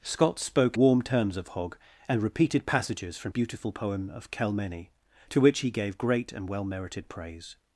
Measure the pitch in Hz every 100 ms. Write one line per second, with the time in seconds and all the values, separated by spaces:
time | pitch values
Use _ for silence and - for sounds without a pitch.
0 | - - 165 - - - 127 113 131 127
1 | 120 127 104 92 87 95 87 - _ _
2 | - 123 107 - 160 147 - 139 - 110
3 | 90 - 101 120 117 - 110 - 107 98
4 | 95 113 - - 110 104 98 85 87 _
5 | _ _ - 143 139 143 127 107 101 98
6 | 120 120 120 - 92 101 98 95 92 101
7 | - - 82 82 - - _